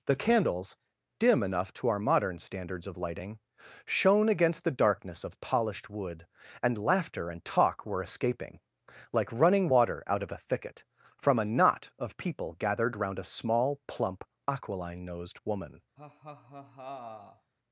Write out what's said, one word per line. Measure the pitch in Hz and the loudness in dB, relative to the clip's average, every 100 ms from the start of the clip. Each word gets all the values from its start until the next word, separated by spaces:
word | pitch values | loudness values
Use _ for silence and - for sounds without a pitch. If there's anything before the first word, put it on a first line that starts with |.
| - | 0
The | |
candles, | 135 - 233 131 90 - - _ _ _ _ | 0 4 4 4 0 -6 -12 _ _ _ _
dim | 240 180 | 4 4
enough | 95 90 - | 2 0 -2
to | - 120 | -2 0
our | 101 | 0
modern | 110 156 98 87 | 2 2 2 -4
standards | - 95 90 92 90 | -8 -8 -6 -6 -6
of | 90 | -4
lighting, | 87 85 95 110 _ _ - - | -4 -4 -8 -12 _ _ -20 -20
shone | - - 190 208 220 | -4 2 4 4 4
against | 190 165 170 | 4 2 2
the | 175 | -2
darkness | 135 110 98 92 87 | 4 4 4 -4 -8
of | 92 - | -10 -10
polished | - 127 110 98 - | 0 0 0 -4 -10
wood, | 104 92 82 - _ - - | -6 -6 -8 -16 _ -20 -2
and | 123 | 0
laughter | 110 110 190 170 - 85 | 0 2 2 0 -6 -6
and | 85 | -6
talk | - - 113 - | 0 4 4 2
were | 107 95 | -4 -4
escaping, | 90 - 123 123 - - _ _ _ - - | -4 0 0 -2 -10 -14 _ _ _ -20 -2
like | 117 104 | 0 0
running | 113 165 196 175 | 4 4 4 4
water | 131 110 76 | 4 4 0
out | - 101 | -2 -2
of | 95 | -2
a | 98 | -10
thicket, | _ 127 - - _ _ _ _ | _ -4 -4 -16 _ _ _ _
from | 147 123 | 2 2
a | 104 | 2
knot | 120 175 - - _ | 4 4 2 -12 _
of | 117 - | -8 -6
people | 185 - 85 85 | -8 -4 -8 -2
gathered | 104 104 120 | -2 0 -2
round | 110 98 95 | 0 -4 -4
a | 92 | -6
small, | - 117 117 131 147 - | -6 0 2 0 -2 -10
plump, | - 107 98 - _ - | -4 -4 -4 -16 _ -6
aquiline | 139 - 95 87 90 | -6 -6 -6 -6 -8
nosed | 90 87 90 - | -8 -8 -10 -10
woman. | 110 104 82 - _ _ 147 _ 151 139 120 139 123 135 135 135 117 107 101 104 _ _ _ | -6 -4 -6 -14 _ _ -20 _ -20 -20 -18 -20 -18 -16 -12 -12 -12 -16 -18 -20 _ _ _